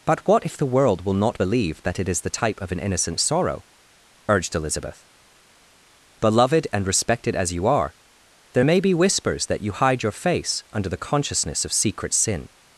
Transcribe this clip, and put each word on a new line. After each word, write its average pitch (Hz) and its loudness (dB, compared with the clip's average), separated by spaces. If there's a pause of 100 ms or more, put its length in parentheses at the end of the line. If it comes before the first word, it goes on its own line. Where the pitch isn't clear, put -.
"But - 0
what 208 4
if - -8
the 151 0
world 123 2
will 98 2
not 104 0
believe 95 0
that 90 -2
it 95 -2
is 92 -2
the 92 -6
type - -4
of 92 -6
an 85 -4
innocent 85 -2
sorrow?" 151 -2 (640)
urged 101 2
Elizabeth. 78 -6 (1160)
"Beloved 127 4
and 101 0
respected 113 0
as 90 -2
you 87 -2
are, 117 0 (580)
there 127 4
may 165 4
be 185 2
whispers 160 0
that 87 -2
you 104 -2
hide 131 2
your 107 0
face - -2
under 98 -2
the - -4
consciousness - -2
of - -6
secret - -2
sin. 85 -2 (280)